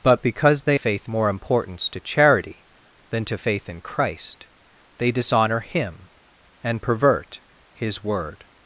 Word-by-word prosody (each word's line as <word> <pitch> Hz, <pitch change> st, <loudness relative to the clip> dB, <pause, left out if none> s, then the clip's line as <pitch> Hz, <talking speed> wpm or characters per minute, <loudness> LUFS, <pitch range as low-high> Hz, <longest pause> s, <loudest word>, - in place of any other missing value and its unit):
But 125 Hz, -1 st, +5 dB
because 140 Hz, +5 st, +3 dB
they 145 Hz, -2 st, +3 dB
faith 105 Hz, -7 st, -2 dB
more 110 Hz, -2 st, 0 dB
importance 95 Hz, -2 st, -1 dB
to -, -, -10 dB
charity -, -, +3 dB, 0.4 s
than 115 Hz, -1 st, -3 dB
to -, -, -4 dB
faith 105 Hz, -4 st, -3 dB
in 85 Hz, -1 st, -12 dB
Christ -, -, -5 dB, 0.5 s
they 120 Hz, 0 st, +2 dB
dishonor 115 Hz, -2 st, +3 dB
Him 95 Hz, -, -6 dB, 0.5 s
and 115 Hz, -1 st, -3 dB
pervert 125 Hz, +3 st, +1 dB, 0.3 s
His 105 Hz, -3 st, -4 dB
Word. 100 Hz, -7 st, -5 dB
115 Hz, 140 wpm, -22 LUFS, 105-125 Hz, 0.5 s, But